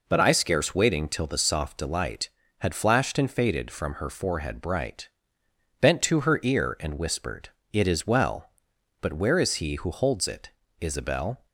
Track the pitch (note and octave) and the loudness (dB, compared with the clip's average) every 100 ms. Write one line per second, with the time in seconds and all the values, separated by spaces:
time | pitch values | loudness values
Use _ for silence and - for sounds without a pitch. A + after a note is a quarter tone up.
0 | _ - G#2+ E3 - D#2 - F2 A2+ D#2+ | _ 4 6 4 2 0 0 2 4 2
1 | D2+ - D#2 C#2+ - D#2+ C#2+ - C#2 E2+ | -2 -4 -4 -2 0 0 -4 -6 -4 -2
2 | D#2 G#1+ - _ _ _ F#2 - G#2+ A#2+ | -4 -6 -12 _ _ _ -4 0 4 4
3 | C3 - C3+ - A#2+ D2 A#1 - D2 D2 | 2 0 0 0 0 0 -6 -6 -6 -6
4 | C#2+ - F#2+ E2+ C#2+ A1 E2 F2+ A#1+ - | -8 -4 -4 -2 -4 -8 -4 -4 -4 -10
5 | - _ _ _ _ _ _ _ D#3+ E3+ | -20 _ _ _ _ _ _ _ 4 4
6 | - D#3+ D3+ D3+ B2 C3 C2 - D#2+ D2 | 2 2 2 2 2 2 0 -4 -6 -4
7 | E2 - A#1 A1 - _ _ G#2 F#2 E2 | -4 -4 -6 -10 -16 _ _ 0 2 2
8 | - B2 D#2 G#1+ - _ _ _ _ _ | 2 2 2 -2 -14 _ _ _ _ _
9 | F2+ D#2+ G#2 F3 C3 - D#2 D2 F2+ - | -6 0 2 2 0 0 -4 -2 -4 -2
10 | C3+ G#2+ - - - _ _ _ E2 C#2+ | 0 0 -4 -6 -14 _ _ _ -6 -4
11 | B1+ C2 F2+ C3 _ | -4 -2 -4 -6 _